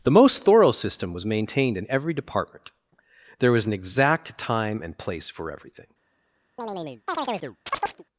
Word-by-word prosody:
"The - - +2
most 260 +4 +8
thorough 215 +1 +8
system 90 -3 -3
was 90 +3 -9
maintained 110 +2 -1
in 105 - -8
every 135 +6 -1
department. 140 - -7 0.7
There 125 - +4
was 115 -2 +2
an 110 - -1
exact 135 - +1
time 110 -2 -3
and 80 -2 -13
place - - -6
for - - -10
everything. - - -20
115 Hz, 130 wpm, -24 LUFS, 105-160 Hz, 0.7 s, most